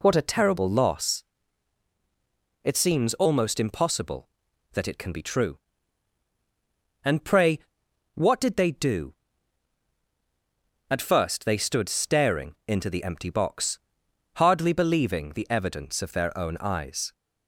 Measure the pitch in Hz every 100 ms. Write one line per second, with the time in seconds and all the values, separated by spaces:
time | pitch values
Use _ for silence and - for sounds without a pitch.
0 | 196 180 - - 202 180 95 107 120 76
1 | - - _ _ _ _ _ _ _ _
2 | _ _ _ _ _ _ 135 - 180 156
3 | 117 - 180 143 110 - 110 - 165 -
4 | 85 67 _ _ _ _ _ - 95 -
5 | 92 80 - 135 101 69 _ _ _ _
6 | _ _ _ _ _ _ _ _ _ _
7 | 139 156 - 196 170 156 _ _ _ _
8 | _ - 190 262 254 196 175 143 143 95
9 | 67 _ _ _ _ _ _ _ _ _
10 | _ _ _ _ _ _ _ _ _ 135
11 | - 165 87 - - 104 - 123 95 -
12 | - 151 135 80 71 - - 101 98 87
13 | 90 85 92 107 95 - - - _ _
14 | _ _ _ - 165 175 170 170 170 165
15 | 120 85 73 87 - 117 92 78 69 -
16 | 95 90 87 - 85 82 101 87 69 -
17 | - _ _ _